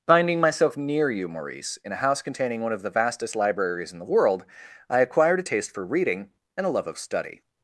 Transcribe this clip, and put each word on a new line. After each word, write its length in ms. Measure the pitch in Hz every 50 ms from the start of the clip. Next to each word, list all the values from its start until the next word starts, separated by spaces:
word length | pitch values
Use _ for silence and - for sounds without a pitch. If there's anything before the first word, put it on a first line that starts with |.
| _
Finding 320 | - 165 170 175 175 170 170
myself 360 | 165 156 151 - 165 147 -
near 340 | 147 143 143 147 156 151 139
you, 180 | 113 98 92
Maurice, 500 | 85 82 80 73 71 64 69 - - - - -
in 60 | 101
a 60 | 98
house 240 | - 127 135 139 139
containing 400 | - - 131 - 131 120 117 113
one 120 | 113 113 110
of 80 | 98
the 80 | 95 104
vastest 460 | - 113 117 120 120 - - 113 -
libraries 580 | 110 101 104 98 95 95 90 87 87 85 80 87
in 60 | 85
the 60 | 87
world, 400 | 120 180 226 165 110 95 92 - _ - - - - - - - _
I 100 | 123 127
acquired 400 | 131 127 - 170 156 165 180 185
a 40 |
taste 300 | 180 - - 104 101 - -
for 120 | 101 92
reading 440 | 90 127 180 185 120 90 95 101 - _ _ _ _ _
and 100 | - 196
a 40 | 185
love 180 | 135 101 87 82
of 100 | 78 -
study. 440 | - - - 87 80 71 - _ _ _ _ _